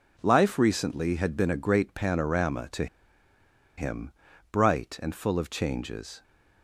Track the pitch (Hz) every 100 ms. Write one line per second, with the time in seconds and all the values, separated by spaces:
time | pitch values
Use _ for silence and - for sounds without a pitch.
0 | _ _ 98 127 196 - 117 - 87 69
1 | 82 87 92 71 90 78 101 101 95 -
2 | 98 85 76 87 85 64 60 - 73 _
3 | _ _ _ _ _ _ _ - 71 57
4 | 57 _ _ - _ 104 107 76 - -
5 | 80 - 110 90 78 - 80 64 64 55
6 | 55 - _ _ _ _